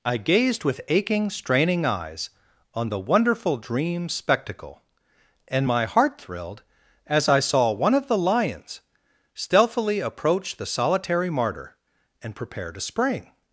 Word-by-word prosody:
I 120 0 -1
gazed 220 - +2
with 140 -4 -1
aching, 210 +5 +1
straining 170 -2 +1
eyes 80 - -4 0.4
on 115 0 -3
the 105 -2 -4
wonderful 195 - +2
dream 165 +10 -4
spectacle, - - -3 0.7
and 130 0 0
my 120 -2 +1
heart 265 - +2
thrilled 90 -1 -11 0.4
as 150 0 +2
I 140 -2 +6
saw 135 -5 +3
one 105 - +2
of 275 0 +1
the 230 -5 +1
lions 195 +7 -1 0.5
stealthily 220 -2 +2
approach 180 0 -2
the - - -8
solitary 180 0 0
martyr 120 - -4 0.5
and - - -10
prepare - - -9
to - - -14
spring. - - -2
165 Hz, 140 wpm, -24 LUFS, 120-205 Hz, 0.7 s, I